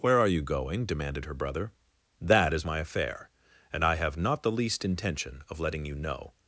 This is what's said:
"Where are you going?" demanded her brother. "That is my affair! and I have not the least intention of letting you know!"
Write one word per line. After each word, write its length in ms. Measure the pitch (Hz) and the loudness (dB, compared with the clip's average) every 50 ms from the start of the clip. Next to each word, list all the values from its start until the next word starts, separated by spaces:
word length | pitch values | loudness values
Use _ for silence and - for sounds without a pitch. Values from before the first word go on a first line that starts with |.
"Where 180 | - 123 127 123 | 4 6 6 6
are 80 | 113 | 6
you 140 | 101 90 80 | 6 4 2
going?" 440 | 73 71 76 67 65 67 85 117 123 | 0 0 -2 -2 -2 -2 -2 -4 -2
demanded 400 | 95 82 73 73 69 69 71 64 | -2 -2 -2 -2 -4 -4 -6 -6
her 80 | - 67 | -8 -6
brother. 400 | 65 71 67 65 76 101 110 _ _ _ _ _ _ _ _ _ _ | -4 -4 -4 -2 -4 -6 -6 _ _ _ _ _ _ _ _ _ _
"That 340 | 85 85 110 110 90 80 82 | 4 6 6 6 6 4 2
is 120 | 80 80 | 0 -2
my 160 | 82 78 80 | -2 -2 -4
affair! 500 | 78 - - 98 76 60 - - - - _ _ _ _ - - _ _ | -4 -4 -2 -2 -2 -2 -4 -10 -14 -20 _ _ _ _ -20 -20 _ _
and 120 | - 78 80 | -2 2 2
I 120 | 80 82 | 2 2
have 220 | 80 82 76 71 | 2 0 -2 0
not 260 | 82 85 113 147 - - | 0 0 0 0 2 0
the 80 | 113 | 0
least 320 | 113 117 120 117 - - - | 0 2 0 0 -2 -2 0
intention 600 | 95 92 87 - 98 76 71 - 64 65 67 - - | -2 0 0 0 -2 -2 -2 -6 -8 -10 -16 -12 -12
of 100 | - 78 | -8 -4
letting 260 | 80 78 76 78 73 | -4 -2 -2 -4 -6
you 80 | 73 71 | -6 -6
know!" 400 | 71 73 78 67 - - - _ _ _ | -6 -4 -4 -6 -6 -8 -16 _ _ _